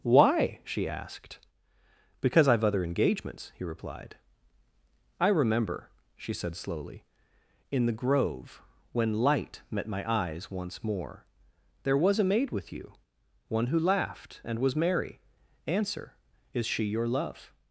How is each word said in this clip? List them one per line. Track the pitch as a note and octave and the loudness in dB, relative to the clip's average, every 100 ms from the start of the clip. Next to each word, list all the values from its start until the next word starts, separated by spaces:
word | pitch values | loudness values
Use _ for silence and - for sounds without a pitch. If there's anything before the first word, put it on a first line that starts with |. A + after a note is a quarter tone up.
"Why?" | A#2+ B2 G#3 E4+ C#3+ - | 8 8 8 4 0 -4
she | - - E2 | -8 -4 -4
asked. | D#2 D2+ - - - _ _ _ _ _ _ _ _ | -4 -10 -16 -16 -20 _ _ _ _ _ _ _ _
"Because | C3 E3 C#3 | 4 6 6
I've | A2+ | 6
other | G#2+ G2 E2+ | 4 2 0
engagements," | F2 C3+ A3 - - - - | 2 2 2 -6 -10 -16 -8
he | F2 | -8
replied. | D#2 D#2+ - - - _ _ _ _ _ _ _ _ _ _ | -6 -10 -10 -14 -20 _ _ _ _ _ _ _ _ _ _
"I | F#3 | 2
remember," | F3+ A#2 A2+ G#2 D2+ - _ _ _ | 4 4 2 0 -4 -10 _ _ _
she | - | -8
said | G#2+ F2 E2+ | -4 -4 -6
slowly, | - E2 D2 - _ _ _ _ _ _ _ | -6 -6 -6 -12 _ _ _ _ _ _ _
"in | C3+ A#2+ | 0 0
the | |
grove, | A2 B2+ C#3+ F#2+ B1+ - - - _ _ | 0 0 2 0 -4 -12 -20 -20 _ _
when | A#2+ A2+ | -2 0
light | G#2+ B2+ C#3+ - - _ | 2 2 2 -2 -14 _
met | G#2+ - | -6 -4
my | G2 G2+ | -4 -2
eyes | A2+ F2 D#2+ - | -2 -2 -6 -8
once | F#2 F2+ - | -8 -8 -6
more, | G#2+ G2 C2+ F#2+ _ _ _ _ _ _ | -6 -4 -6 -12 _ _ _ _ _ _
there | C3+ C#3 | 0 2
was | F3+ G3+ | 2 2
a | |
maid | F#3+ G#3 C4+ | 2 0 0
with | G#2 - | -4 -6
you, | - - - _ _ _ _ _ | -12 -12 -20 _ _ _ _ _
one | A2+ B2 | -2 2
who | E3 | 2
laughed | E3+ G3 G2 - - - | 2 0 -2 -8 -18 -14
and | - A2+ | -6 0
was | C3 | 0
merry. | C#3 E3+ F3+ F2 - _ _ _ _ | 2 0 0 -4 -10 _ _ _ _
Answer | - F#3 G3+ - - _ _ _ _ | -2 -2 -2 -6 -12 _ _ _ _
is | A#2+ A2+ | -4 -2
she | - | -2
your | G#2+ A2 A#2 | 0 0 0
love?" | C3 D#3+ - - _ _ | 0 -2 -8 -20 _ _